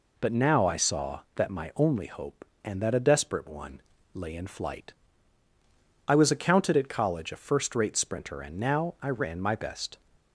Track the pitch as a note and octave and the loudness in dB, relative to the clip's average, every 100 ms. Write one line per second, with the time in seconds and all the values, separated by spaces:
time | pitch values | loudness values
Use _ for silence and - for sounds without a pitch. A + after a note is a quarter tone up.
0 | _ _ A#2 A#2 C#3+ D3 F#2 E2 - D2+ | _ _ -2 2 4 6 4 2 -2 -2
1 | C#2 C2+ _ - F#2+ F#2 D#2+ - D#3 A#2+ | -6 -8 _ -4 -4 -4 -8 0 2 2
2 | D#2+ - C#2+ _ - _ - F#2+ A2 B2 | -4 -10 -12 _ -20 _ -8 -2 0 2
3 | C3 D3 - E2 - D2 D2 C2+ _ _ | 4 4 2 -6 -8 -12 -12 -16 _ _
4 | _ F#2+ E2 E2+ F2 - D#2 C#2 - _ | _ -12 -10 -8 -10 -6 -8 -8 -16 _
5 | _ _ _ _ _ _ _ _ _ _ | _ _ _ _ _ _ _ _ _ _
6 | - D3 D3 C#3+ - F#3+ F#3+ D3 C3+ - | 2 6 6 4 4 4 6 2 2 0
7 | G#2 E2+ D#2+ - - C#3+ - A#2+ G#2+ - | 0 0 -8 -14 -2 -2 0 0 0 0
8 | - F2 - C#2+ C#2+ E2+ B2 D3 E3+ - | -4 -6 -8 -10 -10 -4 0 0 -2 -6
9 | C#3 A#2+ D#2+ E2 G2 A2 D2 - - - | -6 -4 -4 -2 -2 -2 -4 -8 -12 -12
10 | _ _ _ | _ _ _